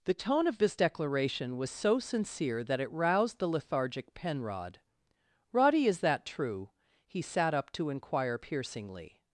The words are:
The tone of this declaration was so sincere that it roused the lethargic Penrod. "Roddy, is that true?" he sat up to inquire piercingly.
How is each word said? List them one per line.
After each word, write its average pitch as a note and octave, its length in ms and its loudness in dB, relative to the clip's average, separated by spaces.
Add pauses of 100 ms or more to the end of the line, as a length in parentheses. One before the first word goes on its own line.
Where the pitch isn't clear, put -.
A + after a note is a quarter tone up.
The F#3 100 0
tone D4+ 320 2
of B3 100 0
this G#3 180 4
declaration C#3 840 0
was C3 120 -2
so A3 300 2
sincere D3 640 -2
that C3 160 0
it C3 120 -4
roused F3+ 500 2
the F3+ 80 0
lethargic C3+ 680 -2
Penrod. A2 640 -6 (720)
"Roddy, C#4 340 6
is F#3+ 160 2
that D3+ 220 2
true?" G2+ 460 -4 (380)
he F3+ 140 -6
sat E3 320 0
up C#3 180 -2
to D#3 180 -4
inquire C3 480 -2
piercingly. G2+ 840 -8 (120)